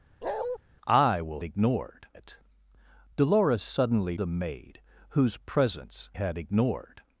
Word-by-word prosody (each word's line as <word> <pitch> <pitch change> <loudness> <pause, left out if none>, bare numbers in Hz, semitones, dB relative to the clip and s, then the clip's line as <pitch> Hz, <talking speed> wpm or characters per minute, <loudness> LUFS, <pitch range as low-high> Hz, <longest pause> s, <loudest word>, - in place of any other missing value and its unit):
"I 120 -12 +5
will 80 0 -8
ignored 110 - -1
it." - - -20 0.8
Dolores 145 - +4
suddenly 110 -9 0
the 100 - -2
maid, 85 0 -6 0.3
whose 130 -8 +2
presence 120 - -2
had 90 -2 -4
ignored. 105 - -1
105 Hz, 100 wpm, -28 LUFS, 85-125 Hz, 0.8 s, I